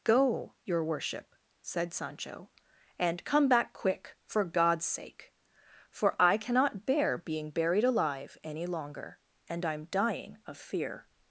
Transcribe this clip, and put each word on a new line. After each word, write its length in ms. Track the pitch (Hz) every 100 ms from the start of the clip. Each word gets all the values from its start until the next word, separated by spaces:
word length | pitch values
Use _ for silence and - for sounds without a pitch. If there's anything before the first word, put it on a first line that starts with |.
"Go, 520 | - 240 269 165 120 _
your 200 | - 170
worship," 520 | 160 151 - - - _ _ _
said 320 | - 175 170
Sancho, 560 | - 151 147 - - 196 _ _ _ _ -
"and 260 | 175 175
come 240 | - 294 277
back 260 | 240 -
quick 420 | - 190 185 - -
for 180 | _ 214
God's 420 | 180 170 170 165
sake; 480 | - - - - - _ _ _ _ - _
for 260 | - 208 -
I 180 | 180 214
cannot 480 | - 247 277 190
bear 320 | - 294 180 127
being 340 | - 156 151
buried 320 | 156 165 190
alive 540 | 247 233 156 139 135 -
any 220 | 214 185
longer, 540 | 175 170 147 147 143 180 _ _ _
and 180 | 170
I'm 200 | 165 151
dying 520 | 156 190 226 151 - - -
of 100 | -
fear." 500 | - 180 131 - - _ _